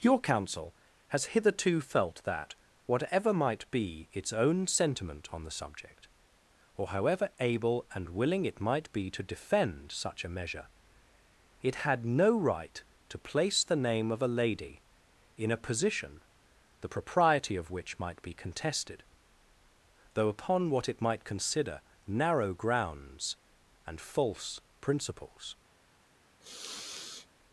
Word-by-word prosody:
Your 255 +2 +7
Council - - 0 0.4
has - - 0
hitherto 200 -6 +5
felt 95 - 0
that, - - -4 0.3
whatever 190 - +3
might 135 - +1
be 90 -11 -3
its 95 - -3
own 160 +12 +3
sentiment 95 - +1
on 80 0 -8
the 80 - -12
subject, - - -10 0.7
or 100 - -3
however 175 - +1
able 120 0 +2
and 90 -3 -7
willing 155 - +2
it - - -4
might 135 +9 0
be 95 -3 -3
to - - -6
defend 95 - 0
such - - -4
a 95 - -8
measure, 90 -2 -7 0.9
it 130 0 +1
had 130 -5 +1
no 185 - +6
right 435 - -1 0.3
to - - -10
place 200 0 +3
the 175 - +2
name 115 -5 +1
of 110 - -3
a 130 - +4
lady 120 -3 -1 0.6
in 110 0 -1
a 115 - +3
position 120 - -1 0.6
the - - -8
propriety 155 - +4
of 85 -1 -7
which 90 -1 -7
might 85 -2 -7
be - - -11
contested, - - -4 1.1
though 110 0 +3
upon 180 - +1
what 130 -4 +1
it - - -4
might 115 -1 0
consider 100 -3 -1 0.3
narrow 115 - +2
grounds 85 - -1 0.5
and 80 0 -11
false - - -2 0.2
principles. 140 0 -4
115 Hz, 130 wpm, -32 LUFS, 95-160 Hz, 1.1 s, Your